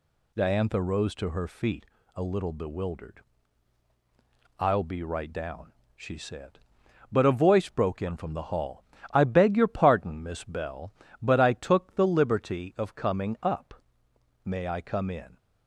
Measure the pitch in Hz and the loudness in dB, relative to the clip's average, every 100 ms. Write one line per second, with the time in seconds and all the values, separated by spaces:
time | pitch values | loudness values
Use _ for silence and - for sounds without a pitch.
0 | _ _ _ - 92 101 107 101 90 98 | _ _ _ -2 0 2 0 0 0 0
1 | 104 - 92 87 85 - 117 87 _ _ | 0 -2 -4 -4 -6 -4 -4 -4 _ _
2 | _ - 92 98 90 76 80 80 95 78 | _ -8 -4 -4 -4 -6 -8 -6 -6 -8
3 | - - _ _ _ _ _ _ _ _ | -14 -20 _ _ _ _ _ _ _ _
4 | _ _ _ _ _ _ 95 101 85 90 | _ _ _ _ _ _ 0 0 -2 -6
5 | 82 80 78 82 82 78 - _ _ _ | -4 -6 -6 -8 -8 -10 -16 _ _ _
6 | - 80 - 76 67 _ _ _ _ _ | -14 -14 -12 -14 -16 _ _ _ _ _
7 | - 127 135 123 165 202 - - 98 - | -2 4 4 6 6 6 4 0 0 0
8 | 90 85 82 80 78 87 69 - _ _ | -6 -6 -8 -8 -6 -6 -6 -10 _ _
9 | - 143 139 120 208 208 233 - 151 113 | -2 2 4 6 4 4 0 4 4 6
10 | 87 78 82 87 - 85 76 67 87 _ | 0 -8 -8 -10 -8 -6 -6 -10 -16 _
11 | - - 113 127 127 123 - 180 - - | -20 -6 2 4 4 2 2 2 2 0
12 | 190 165 131 107 - 87 92 - 107 - | 2 4 2 2 -2 -8 -8 -8 -8 -4
13 | 110 95 98 110 185 - _ - _ _ | -2 0 -2 -2 -2 -2 _ -20 _ _
14 | _ _ _ _ 92 92 87 87 - 101 | _ _ _ _ -8 -6 -4 -6 -4 -4
15 | 95 85 64 - _ _ | -4 -8 -12 -20 _ _